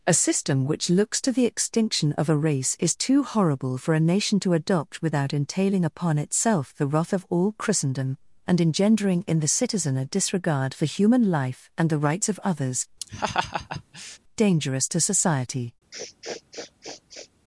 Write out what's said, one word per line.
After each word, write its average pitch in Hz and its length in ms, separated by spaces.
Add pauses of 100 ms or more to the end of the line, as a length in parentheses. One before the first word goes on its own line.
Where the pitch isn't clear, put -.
A 175 80
system 135 500
which - 240
looks 185 320
to 269 100
the 240 140
extinction - 680
of 147 140
a 160 80
race 147 440
is 175 160
too 277 260
horrible 147 560
for 160 160
a 156 60
nation 180 400
to 180 140
adopt 165 500
without 147 280
entailing 185 540
upon 156 320
itself 156 580
the 147 120
wrath 156 260
of 185 160
all 180 300
Christendom 131 580 (300)
and 180 120
engendering 190 680
in 160 140
the 151 60
citizen 165 500
a 131 80
disregard 151 680
for - 120
human 214 440
life 135 480
and 165 140
the 156 80
rights 151 300
of 185 140
others, 139 440 (1500)
dangerous 147 520
to 170 120
society. 135 760 (1800)